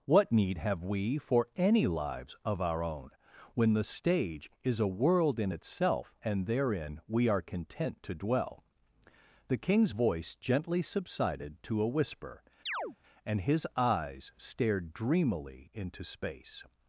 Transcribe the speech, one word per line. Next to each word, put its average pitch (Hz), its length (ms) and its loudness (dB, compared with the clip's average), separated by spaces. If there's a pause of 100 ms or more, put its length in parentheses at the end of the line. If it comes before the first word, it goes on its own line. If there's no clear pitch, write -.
What 190 260 6
need 95 260 4
have 85 260 -2
we 101 360 -2
for 120 360 2
any 196 300 4
lives 73 580 -2
of 104 160 -2
our 85 240 0
own, 76 280 -6 (420)
when 113 200 4
the 107 100 2
stage 107 680 -2 (140)
is 120 160 0
a 107 80 4
world 139 520 2
in 98 120 0
itself 92 760 -2
and 98 240 0
therein 101 600 -2
we 117 180 2
are 98 140 2
content - 640 -6
to 95 100 -6
dwell." 104 480 -4 (840)
The 127 80 2
King's 196 360 4
voice 101 440 0
gently 170 480 0
subsided 78 800 -4
to 107 180 -2
a 110 60 2
whisper, 127 560 -2 (840)
and 107 160 0
his 147 240 0 (120)
eyes 80 600 -2
stared 98 560 -2
dreamily 101 800 -2
into 92 300 -8
space. - 640 -10 (240)